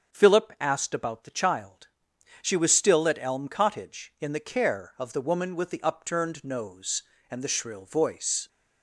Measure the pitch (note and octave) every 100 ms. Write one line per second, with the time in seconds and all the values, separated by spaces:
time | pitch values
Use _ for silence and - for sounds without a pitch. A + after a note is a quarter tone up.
0 | _ - G#3 G#3 A3 - C#3+ C#3 - C3
1 | A#2 A2+ - - F#3 C#3 G2 _ - _
2 | _ _ _ - - F#3 D#3+ - G#3 D#3+
3 | D#3+ C#3+ B2+ C3 C#3 - G#3 C3+ F2+ -
4 | - _ D3 D3 - B3+ G#3+ G2+ F2 -
5 | B2+ D3 C3 F3 F3+ F3 F3+ - D#3+ -
6 | - E3+ E3 D3+ C3+ B2+ G#2 F#2 F#2+ -
7 | _ _ _ B2 C3+ - A#2 G2+ F#2+ D3+
8 | C#3+ F2 - - - _ _ _